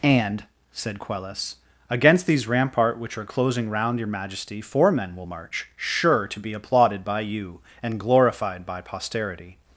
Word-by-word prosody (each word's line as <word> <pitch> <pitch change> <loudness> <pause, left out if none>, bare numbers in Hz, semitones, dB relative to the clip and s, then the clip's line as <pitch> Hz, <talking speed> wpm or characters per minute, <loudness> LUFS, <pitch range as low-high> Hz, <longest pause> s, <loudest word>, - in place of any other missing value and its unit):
"And," 110 -7 +4 0.3
said 110 -3 -6
Quelus, 100 -1 -6 0.3
"against 150 +9 +6
these 145 -9 +2
rampart 120 -2 +2
which 115 -1 -9
are 110 - -7
closing 125 -1 -1
round 115 +3 -1
your 115 - -5
majesty, 100 +1 -7
four 135 - +4
men 95 - -3
will 90 0 -12
march, 85 -1 -8
sure - - +2
to 105 - -8
be 110 +1 -7
applauded 105 -2 +3
by 105 +2 -2
you, 100 -5 -7 0.2
and 115 -3 -4
glorified 115 -6 +3
by 90 0 -8
posterity." 95 -2 -7
110 Hz, 160 wpm, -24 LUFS, 95-120 Hz, 0.3 s, against